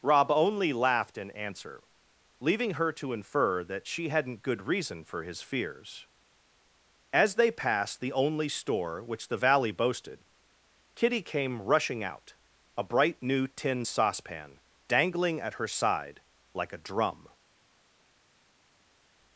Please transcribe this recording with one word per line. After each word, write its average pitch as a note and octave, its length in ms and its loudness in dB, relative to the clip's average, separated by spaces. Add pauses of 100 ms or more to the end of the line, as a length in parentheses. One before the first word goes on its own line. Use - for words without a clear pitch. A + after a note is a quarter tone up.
Rob C#3+ 300 6
only F3 420 4
laughed A#2+ 440 2
in G2+ 140 -8
answer, G2 500 -10 (580)
leaving G3+ 320 0
her D#3+ 220 0
to C3 200 -6
infer G#2 500 0
that F#2+ 220 -8
she E3 240 -6
hadn't C3 320 -2
good A2+ 220 -2
reason B2 400 -4
for E2 200 -8
his E2+ 180 -10
fears. E2+ 680 -8 (1040)
As F#3 220 4
they A#3 160 4
passed A2 480 -2
the C3 140 -4
only D3+ 360 0
store F#2 540 -2
which A#2 240 -8
the A#2 100 -4
Valley B2+ 340 4
boasted, A2+ 520 -2 (720)
Kitty A#3 260 2
came C3 400 -4
rushing A#2+ 420 2
out, - 320 -10 (420)
a A#2+ 60 -2
bright C#3+ 380 2
new C3 260 0
tin B2+ 380 -4
saucepan F2 760 -2 (260)
dangling E3+ 540 2
at G2 140 -6
her A2+ 120 -4
side D#2+ 540 -2 (320)
like F2+ 200 -4
a G2 40 -12
drum. G2 520 -4 (2000)